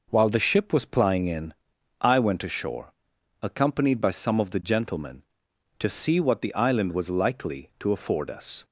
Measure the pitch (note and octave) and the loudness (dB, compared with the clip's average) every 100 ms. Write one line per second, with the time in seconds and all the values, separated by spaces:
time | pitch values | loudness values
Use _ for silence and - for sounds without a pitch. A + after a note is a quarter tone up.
0 | _ A2 A2 A2 - G3+ G#3 D3+ - B2+ | _ 2 4 2 2 0 2 -2 0 2
1 | G2 F#2 F2+ E2 D#2+ - _ _ _ _ | 4 2 0 -4 -6 -12 _ _ _ _
2 | A#2+ C3 A2 F#2 F2+ - D2+ A#1+ - _ | 2 4 2 0 -4 -6 -6 -8 -12 _
3 | _ _ _ _ G#2+ - C#3+ - C#3 A#2+ | _ _ _ _ -8 0 0 2 0 2
4 | G2 - - A2 G2 G2 E2+ A2 A#2 E2+ | 0 0 0 0 0 -4 0 -2 0 -6
5 | C#2+ C2 _ _ _ _ _ _ G#2 - | -8 -14 _ _ _ _ _ _ -4 -2
6 | - E3+ D3 A2+ - - B2 A#2+ F#2+ E2+ | 0 2 2 0 -2 0 0 2 0 -2
7 | F2 F2+ G#2 B2+ E2+ C#2 C2+ _ G2+ G2+ | -2 0 0 -2 -8 -8 -14 _ -2 -2
8 | - E2 C#2 - - - - | -2 -4 -4 -8 -10 -10 -10